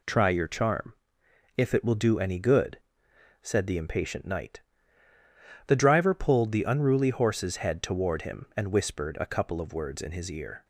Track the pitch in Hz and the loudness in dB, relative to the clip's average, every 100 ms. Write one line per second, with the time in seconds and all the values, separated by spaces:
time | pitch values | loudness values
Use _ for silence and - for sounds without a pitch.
0 | - 117 98 87 80 - 113 101 - - | -2 2 2 2 -2 -2 -2 -2 -8 -20
1 | _ _ _ _ _ - 123 123 113 110 | _ _ _ _ _ -2 2 2 2 2
2 | 113 110 95 90 113 135 - - _ _ | 2 2 0 0 4 4 2 -8 _ _
3 | _ _ _ _ - 110 95 87 80 - | _ _ _ _ -2 -2 0 -4 -2 -4
4 | 78 - 85 92 - - _ _ _ _ | -4 -8 -6 -6 -8 -18 _ _ _ _
5 | _ _ _ _ - - - 139 139 156 | _ _ _ _ -20 -20 0 4 6 6
6 | 185 180 - 127 113 107 104 139 139 135 | 4 2 4 4 4 0 0 0 2 4
7 | 135 123 117 - 92 - 90 80 - 92 | 2 2 0 0 -6 -4 -4 -4 -4 -2
8 | 92 80 - - - - 98 101 - - | 0 -2 -6 -10 -8 -6 0 0 0 -6
9 | 76 - - - - 82 80 82 71 - | -8 -4 -4 -4 -4 -4 -6 -6 -6 -8
10 | - 87 87 78 60 - | -8 -8 -8 -8 -10 -12